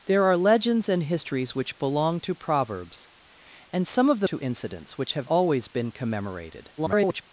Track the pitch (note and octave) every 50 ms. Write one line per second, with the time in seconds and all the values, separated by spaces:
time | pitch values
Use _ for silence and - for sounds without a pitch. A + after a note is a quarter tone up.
0 | _ - F#3+ G3+ G3 F#3+ F#3 F3 F3+ G3+ A3 A#3 G#3+ A#3 A#3 A3+ G#3 - F#3 F3+
1 | D#3+ C#3+ F3 D#3+ - - C#3+ C3 B2+ B2 - C3+ B2+ - - - C#3+ C3+ C#3+ D3
2 | D#3 D#3+ E3+ E3+ - - F3 - - - D#3 C#3+ C3 A2+ G#2 F2+ F2+ E2 - -
3 | - - - - - - - - - - - - - - - F#3 F3+ - - B3+
4 | B3+ C#4+ C#4+ G#3 G3 F3+ - - - B2+ A#2+ - - G#2 F#2+ E2+ D2+ - - -
5 | C3+ - - D3+ B2+ - D#3+ F3 F#3 E3+ D3 B2+ - - - A#2+ A#2+ A#2 - -
6 | B2+ A2+ A2 G#2 G2+ G2+ F#2 F2 E2+ D#2+ - - - - - - D#3 - G3 G#3
7 | G3+ F#3 - - - -